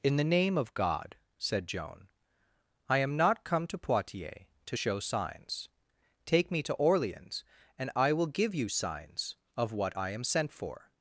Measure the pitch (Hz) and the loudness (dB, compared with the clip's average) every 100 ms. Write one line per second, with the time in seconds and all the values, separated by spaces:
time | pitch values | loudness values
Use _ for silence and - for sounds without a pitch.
0 | 139 143 151 175 190 180 117 - 92 80 | 4 2 4 4 4 2 -2 0 2 2
1 | - - _ _ - 104 87 92 78 85 | -4 -18 _ _ -2 -2 -2 -6 -8 -12
2 | 98 _ _ _ _ _ _ _ - 135 | -20 _ _ _ _ _ _ _ 0 2
3 | 135 147 170 226 - 170 170 180 - 113 | 2 4 4 2 0 -2 0 -6 0 0
4 | - 101 80 - - _ - 120 117 101 | 0 -8 -10 -12 -20 _ -8 -2 0 -2
5 | - 110 90 - - - - _ _ _ | -2 -2 -4 -8 -12 -12 -12 _ _ _
6 | _ _ - 170 175 165 143 - 147 185 | _ _ 2 2 4 -4 -2 2 4 4
7 | 110 - - - - _ _ - 131 123 | 0 -6 -14 -14 -14 _ _ -8 -4 2
8 | 139 156 165 139 220 175 104 - 92 76 | 2 2 0 0 -2 0 -2 -2 -4 -6
9 | 76 - - - _ - 113 107 95 95 | -10 -10 -10 -14 _ -4 -2 0 -2 -2
10 | 95 107 127 165 151 - 85 62 - _ | -4 -4 -2 -2 -2 -6 -10 -10 -18 _